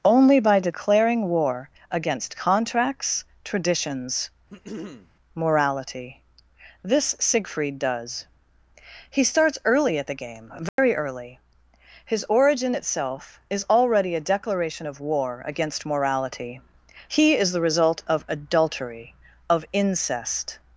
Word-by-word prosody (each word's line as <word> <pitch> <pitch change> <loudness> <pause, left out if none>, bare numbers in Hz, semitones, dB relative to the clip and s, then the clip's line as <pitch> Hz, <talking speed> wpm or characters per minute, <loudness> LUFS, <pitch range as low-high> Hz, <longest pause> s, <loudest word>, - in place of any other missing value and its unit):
Only 265 +3 +8
by 210 -4 +5
declaring 210 +4 +2
war 145 -6 -1 0.2
against 160 -4 -3
"contracts" 235 +8 0 0.2
(traditions, 155 -9 -2 1.0
morality). 140 -5 -1 0.6
This 275 +8 +1
Siegfried 155 - 0
does. 125 -2 -4 0.8
He 270 -1 +2
starts 315 +3 +3
early 245 - +3
at 140 - -5
the 135 0 -8
game, 115 -3 -14
very 230 +9 +1
early, 125 -4 -7 0.6
his 220 -2 -3
origin 255 +2 +3
itself 135 - -4
is 200 0 -3
already 215 -6 +4
a 165 +4 -2
declaration 175 -7 -3
of 140 -1 -10
war 135 -4 -3
against 150 0 -4
morality, 135 -3 -3 0.5
he 310 0 +5
is 195 -7 +2
the 170 -2 0
result 165 0 +2
of 160 -2 0
adultery, 145 - -2 0.3
of 165 -2 +2
incest. 190 - -1
165 Hz, 110 wpm, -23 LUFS, 135-215 Hz, 1.0 s, Only